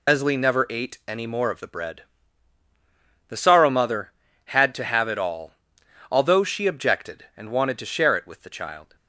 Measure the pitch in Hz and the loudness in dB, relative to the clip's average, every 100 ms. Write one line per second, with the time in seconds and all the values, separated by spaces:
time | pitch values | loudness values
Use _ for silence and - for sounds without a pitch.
0 | - 147 139 135 131 127 127 117 127 - | 2 2 0 0 2 2 -2 -4 -8 -12
1 | - 113 113 117 120 92 87 85 82 80 | -12 -8 -6 -2 -2 -4 -8 -8 -8 -10
2 | _ _ _ _ _ _ _ _ _ _ | _ _ _ _ _ _ _ _ _ _
3 | _ _ _ 110 185 175 151 127 120 107 | _ _ _ 0 6 6 6 4 0 -2
4 | - _ _ _ - 135 135 - 117 117 | -8 _ _ _ 0 2 2 0 -2 -2
5 | 113 104 92 82 80 _ _ _ _ _ | 0 -2 -4 -4 -12 _ _ _ _ _
6 | - 131 139 190 196 - 202 143 123 101 | -2 0 4 2 2 -2 -4 -2 0 0
7 | - - - - 107 123 135 120 104 - | -4 -16 -20 -18 -6 -2 -2 -4 -8 0
8 | 156 95 - 80 - - 82 76 80 _ | 2 0 -4 -18 -16 -12 -12 -12 -20 _